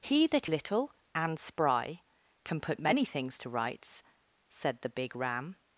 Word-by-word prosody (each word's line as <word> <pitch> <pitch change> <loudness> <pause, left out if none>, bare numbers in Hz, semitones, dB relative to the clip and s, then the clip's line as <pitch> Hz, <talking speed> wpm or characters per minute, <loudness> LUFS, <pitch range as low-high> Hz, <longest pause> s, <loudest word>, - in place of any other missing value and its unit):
"He 300 +4 +6
that 290 - +3
little 205 - +1 0.2
and 160 0 +1
spry 150 +2 +1 0.4
can 165 -2 -3
put 155 0 -3
many 160 - +5
things 130 - -2
to 125 - -5
rights," 120 0 -3 0.5
said 120 - -2
the 130 - -3
big 130 +1 -5
ram. 125 +8 -3
155 Hz, 155 wpm, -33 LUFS, 125-175 Hz, 0.5 s, He